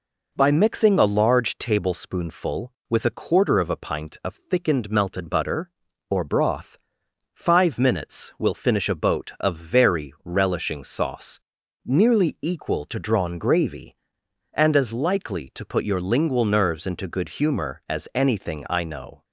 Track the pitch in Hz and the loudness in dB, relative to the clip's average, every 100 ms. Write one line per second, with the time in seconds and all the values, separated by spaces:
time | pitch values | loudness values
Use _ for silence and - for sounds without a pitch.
0 | _ _ _ - 139 147 220 - 214 190 | _ _ _ 0 2 4 2 4 2 4
1 | 107 104 110 123 120 - - 104 90 90 | 4 4 4 2 0 -8 0 0 0 -2
2 | - 92 85 - 80 76 120 _ _ 113 | -4 -4 -4 -6 -4 -4 -6 _ _ 0
3 | - - - 180 175 104 82 85 - 76 | 0 -4 0 2 4 2 2 -4 -4 -6
4 | 78 - - - _ 180 - 139 101 107 | -6 -8 -10 -10 _ -2 0 -2 0 0
5 | 98 92 85 82 76 110 180 _ _ _ | 0 -4 -2 -2 0 -4 -6 _ _ _
6 | _ 95 76 110 147 73 - - _ _ | _ -4 0 0 0 -2 -10 -20 _ _
7 | _ _ _ - - 175 180 - 127 87 | _ _ _ -6 2 4 2 2 2 0
8 | - - - _ 107 87 123 107 - 82 | -2 -2 -2 _ -2 0 0 2 0 0
9 | 101 80 - - 98 80 82 127 117 87 | 0 0 -4 -2 -2 -2 0 4 4 2
10 | 71 _ 85 90 98 85 - 76 69 - | -6 _ -4 0 2 0 -4 -4 -4 -2
11 | 71 65 - - _ _ _ _ - 139 | -2 -2 -4 -4 _ _ _ _ 0 4
12 | 226 226 175 - 160 175 - 85 - 113 | 4 4 2 -2 -6 -6 -2 -4 -2 -6
13 | 95 110 87 87 110 170 127 69 - _ | 0 0 0 -2 2 2 0 -6 -16 _
14 | _ _ _ _ _ - 156 147 117 117 | _ _ _ _ _ 0 2 2 0 -2
15 | 160 196 - 92 65 - 101 113 104 92 | -2 -4 -4 -8 -6 -12 -4 -4 0 -2
16 | 90 123 160 127 110 104 92 80 95 90 | 0 0 2 0 2 2 0 0 -4 -4
17 | 90 92 82 - 151 117 71 69 - 78 | -4 -4 -6 -2 -2 -2 -4 -8 -6 -4
18 | - 120 135 107 95 76 - 87 85 73 | -2 0 0 0 -4 -8 -4 -4 -4 -10
19 | 65 - _ | -12 -18 _